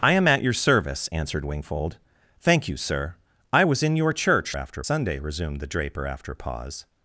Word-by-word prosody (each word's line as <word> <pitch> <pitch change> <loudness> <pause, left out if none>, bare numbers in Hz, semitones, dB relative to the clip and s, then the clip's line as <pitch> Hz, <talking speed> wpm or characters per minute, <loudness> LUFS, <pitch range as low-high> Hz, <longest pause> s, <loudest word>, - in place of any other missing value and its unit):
"I 165 - +8
am 190 -2 +5
at 140 -3 +7
your 125 -1 +2
service," 70 -9 +2
answered 75 -2 -4
Wingfold. 75 +2 -6 0.4
"Thank 170 -2 +4
you, - - -4
sir. 70 +5 -4 0.4
I 185 - +8
was 145 -7 +2
in 155 0 +3
your 160 0 +2
church - - +2
after - - -8
Sunday," - - -1
resumed 75 0 -6
the 75 - -8
draper 70 0 -4
after 70 -1 -8
a - - -13
pause. 65 +3 -9
75 Hz, 195 wpm, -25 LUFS, -, 0.4 s, I